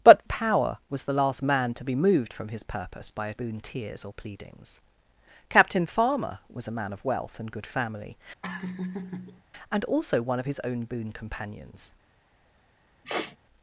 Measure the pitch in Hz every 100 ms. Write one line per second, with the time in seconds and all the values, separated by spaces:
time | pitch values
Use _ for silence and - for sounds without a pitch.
0 | 226 - - - 226 185 117 113 _ 139
1 | - 139 139 131 135 139 123 120 123 127
2 | 190 175 110 - 110 110 - 101 95 107
3 | - - 107 107 120 110 - 135 104 -
4 | 101 - 110 101 - - - - _ _
5 | _ _ - - _ 214 190 190 170 -
6 | 240 277 143 - - 123 113 117 101 101
7 | 135 104 60 - 113 107 - 135 117 107
8 | 98 - - - 185 - 185 185 185 196
9 | - 180 - - _ - - 202 - 285
10 | 311 131 120 123 127 143 123 123 113 123
11 | 110 - 107 - 104 98 65 - - -
12 | _ _ _ _ _ _ _ _ _ _
13 | - - - - _ _